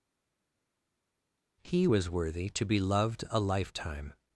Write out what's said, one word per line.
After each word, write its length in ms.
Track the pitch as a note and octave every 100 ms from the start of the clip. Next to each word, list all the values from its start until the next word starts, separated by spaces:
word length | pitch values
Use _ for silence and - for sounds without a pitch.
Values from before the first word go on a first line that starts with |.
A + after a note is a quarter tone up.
| _ _ _ _ _ _ _ _ _ _ _ _ _ _ _ _
"He 280 | - F3 F3+
was 240 | G#2 F2
worthy 400 | F2 D#2+ E2+ F#2+
to 160 | - G#2
be 120 | G#2
loved 460 | F#2+ G2+ A2+ A2 -
a 100 | A2
Lifetime." 720 | G2 G2 F2+ - E2+ D2 C#2+ - _